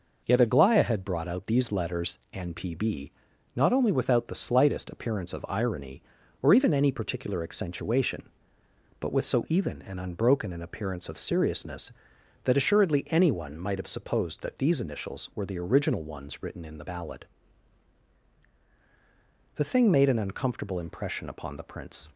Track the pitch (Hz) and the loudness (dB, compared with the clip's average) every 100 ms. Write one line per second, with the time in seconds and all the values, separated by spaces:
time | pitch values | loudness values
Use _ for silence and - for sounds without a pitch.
0 | _ _ - 120 117 123 196 220 104 107 | _ _ 2 4 6 6 6 4 2 -2
1 | 92 85 82 90 - 117 123 98 85 87 | -2 -4 -2 -6 0 2 2 0 0 -2
2 | 85 - _ 98 90 82 90 82 110 76 | -4 -6 _ -8 -6 -6 -6 -2 -2 -2
3 | 69 _ _ _ _ 117 151 254 240 139 | -8 _ _ _ _ 0 2 4 2 2
4 | 120 120 - - - 123 143 82 - - | 2 2 2 -4 2 4 4 2 -4 -4
5 | 120 104 87 73 - 98 120 78 67 67 | -4 -2 -4 -6 -4 -2 0 -2 -8 -12
6 | _ _ _ _ 139 240 254 143 143 131 | _ _ _ _ 4 6 4 4 2 0
7 | 107 117 - 92 82 - 87 - 87 127 | -6 -6 -4 -4 -2 -2 -4 -4 0 0
8 | 127 - - _ _ _ _ _ _ _ | 0 -6 -12 _ _ _ _ _ _ _
9 | - 131 - 123 - 170 170 73 82 95 | -2 0 2 0 2 0 0 -6 -10 -8
10 | 92 87 117 139 98 85 82 - 98 90 | -6 0 4 4 2 -6 -8 -6 -4 -4
11 | - 78 - 180 123 85 80 - - - | -4 0 0 2 0 0 -4 -6 -6 -8
12 | _ _ _ _ - 131 - 208 185 147 | _ _ _ _ 2 2 4 4 4 2
13 | - 160 180 90 73 78 98 98 - 120 | 2 4 4 2 -4 -6 -4 -4 -4 -8
14 | - 117 87 - - - 143 151 85 73 | -2 -2 0 -4 -8 -2 0 0 -2 -8
15 | - 71 - - 95 90 87 135 147 101 | -10 -10 -8 -6 -4 -4 2 2 2 -2
16 | 76 73 69 - 90 - 78 76 76 87 | -4 -10 -10 -10 -10 -8 -12 -10 -8 -6
17 | 82 65 - _ _ _ _ _ _ _ | -8 -10 -16 _ _ _ _ _ _ _
18 | _ _ _ _ _ _ _ _ _ _ | _ _ _ _ _ _ _ _ _ _
19 | _ _ _ _ _ - 143 254 233 151 | _ _ _ _ _ -4 0 4 6 6
20 | 139 117 98 - 127 - 98 92 85 - | 6 4 0 -2 -2 -2 -4 -4 -6 -6
21 | 95 - 76 - 78 71 - - 69 - | -6 -6 -8 -8 -8 -8 -10 -12 -8 -8
22 | - | -8